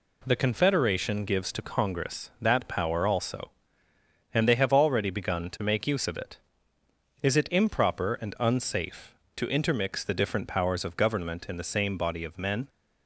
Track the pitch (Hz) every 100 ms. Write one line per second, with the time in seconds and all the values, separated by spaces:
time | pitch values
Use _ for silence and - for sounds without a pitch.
0 | _ _ 131 123 127 117 185 190 120 92
1 | - 104 101 95 - - - - 101 85
2 | - - - _ 110 127 - - 82 85
3 | 98 95 - - - _ _ _ _ _
4 | _ _ _ 113 110 120 131 139 151 123
5 | 101 95 95 87 85 - 104 107 - 143
6 | - 82 - - _ _ _ _ _ _
7 | _ _ 139 139 143 180 214 - 101 -
8 | 92 117 107 - 117 123 - 98 80 -
9 | - _ _ - - 139 160 131 95 -
10 | - 92 101 104 92 95 90 90 87 -
11 | 107 110 85 82 - 87 - 104 101 95
12 | 85 82 80 - 95 104 139 _ _ _